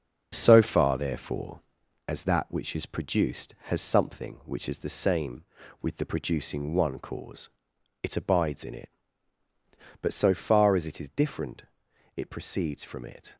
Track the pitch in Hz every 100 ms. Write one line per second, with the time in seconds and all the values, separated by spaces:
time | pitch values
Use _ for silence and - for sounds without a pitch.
0 | _ _ _ - - 113 107 - 71 65
1 | 69 62 - 52 50 - _ _ _ _
2 | - 76 - 85 - 85 - 80 - -
3 | 73 110 78 69 - - - 87 - 104
4 | - - 55 55 82 67 - 71 78 -
5 | 98 87 71 64 _ _ - - 78 -
6 | - 80 - 80 - 73 71 85 78 65
7 | - 52 50 - - _ _ _ _ _
8 | - - - 90 80 71 65 58 - _
9 | _ _ _ _ _ _ _ _ - -
10 | - - 101 92 - 107 104 95 78 -
11 | 71 - 147 - 69 57 - _ _ _
12 | _ - - - - 107 80 71 - 65
13 | 58 50 -